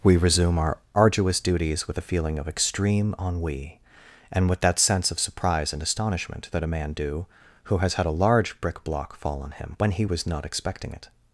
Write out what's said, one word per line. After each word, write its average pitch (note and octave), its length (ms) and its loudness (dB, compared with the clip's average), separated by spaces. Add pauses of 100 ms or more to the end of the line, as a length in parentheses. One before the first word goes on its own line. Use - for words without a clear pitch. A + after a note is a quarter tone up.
We F#2 140 8
resume F2 400 4
our D#2+ 220 0 (160)
arduous G2+ 440 4
duties E2 480 0
with - 100 -6
a F2+ 40 -4
feeling D#2+ 380 -2
of C#2+ 80 -6
extreme G#2 720 0
ennui, E2 600 -4 (520)
and F#2 180 4
with F2+ 120 0
that F2 180 4
sense F#2 320 2
of E2+ 80 -6
surprise E2 540 -2
and D2+ 100 -6
astonishment - 680 -4
that E2 120 -2
a D#2+ 40 -2
man D#2 260 -4
do D2+ 340 -6 (380)
who G2+ 120 0
has F2+ 160 2
had F2 140 0
a D#2+ 40 0
large G2+ 500 2
brick E2+ 220 -6
block D2+ 320 -6
fall D2 260 -6
on C#2+ 100 -10
him C#2+ 260 -12
when G#2+ 140 0
he G#2+ 140 -2
was F2+ 220 -4
not D#2 200 -4
expecting - 460 -8
it. - 180 -18 (240)